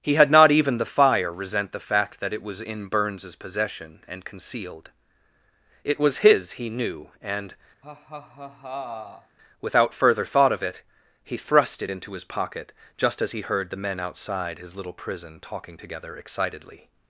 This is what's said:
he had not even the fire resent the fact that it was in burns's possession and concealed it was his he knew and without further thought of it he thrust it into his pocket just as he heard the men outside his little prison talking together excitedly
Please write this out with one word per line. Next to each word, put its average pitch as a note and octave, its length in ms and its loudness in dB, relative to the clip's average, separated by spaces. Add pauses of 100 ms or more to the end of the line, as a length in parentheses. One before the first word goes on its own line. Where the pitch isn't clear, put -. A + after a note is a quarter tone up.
he D3 140 0
had D3 160 8
not D#3 200 10
even C#3+ 280 2
the A2+ 60 0
fire A2+ 460 4
resent G2 420 -4
the G#2 60 -8
fact G#2 400 -2
that G2 140 -4
it G#2+ 80 -6
was G2 180 -8
in G#2+ 280 -8
burns's G2+ 480 -2
possession F#2 720 -6
and F2+ 180 -12
concealed F#2 640 -10 (960)
it D3 160 -2
was D3 200 4
his G#2 340 6
he A#2 160 -6
knew G2 420 -4 (100)
and G2+ 320 -6 (2000)
without A#2 340 2
further A2 320 4
thought C#3 260 4
of G2+ 100 -2
it F2+ 200 -6 (420)
he B2 140 -6
thrust - 440 2
it F#2+ 80 -4
into F#2+ 260 -8
his F2+ 120 -10
pocket - 480 -6 (240)
just A#2+ 240 0
as G#2+ 100 0
he G#2+ 100 -6
heard G2 300 -2
the F#2 60 -6
men G2 240 -4
outside F2+ 580 -4
his F2+ 160 -14
little F#2 180 -8
prison E2+ 460 -10
talking F2 400 -12
together E2 400 -12
excitedly - 720 -8 (220)